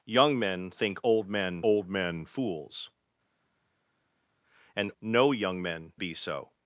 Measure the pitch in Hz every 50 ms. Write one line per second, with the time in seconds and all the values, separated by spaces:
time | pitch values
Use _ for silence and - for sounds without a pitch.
0 | _ - 110 123 139 151 143 123 110 98 92 90 92 92 - - 120 104 95 -
1 | - 120 113 110 104 95 104 104 95 92 90 87 - 110 107 104 98 90 98 98
2 | 92 87 85 82 78 - - 135 131 110 85 76 71 - - - - - _ _
3 | _ _ _ _ _ _ _ _ _ _ _ _ _ _ _ _ _ _ _ _
4 | _ _ _ _ _ _ _ _ _ _ _ _ _ _ _ 101 101 101 - _
5 | - 110 113 120 131 143 135 110 101 92 92 92 87 87 82 82 80 82 _ -
6 | 101 85 80 - - - 78 69 - _ _ _ _